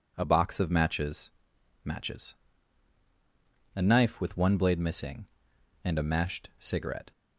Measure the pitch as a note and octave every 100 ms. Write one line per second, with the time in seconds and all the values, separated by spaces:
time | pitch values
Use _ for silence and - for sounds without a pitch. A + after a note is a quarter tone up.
0 | _ - D2+ E2 F2 - F2 E2+ D#2+ -
1 | D2 - - _ _ _ _ _ - -
2 | - - - - _ _ _ _ _ _
3 | _ _ _ _ _ _ _ F#2+ F#2 A#2+
4 | A#2 - F2 - F#2 G2 F#2 E2+ E2+ -
5 | C#2 C2 - _ _ _ _ _ F#2 D#2
6 | D2+ D#2+ F2 - - _ - E2 - -
7 | - _ _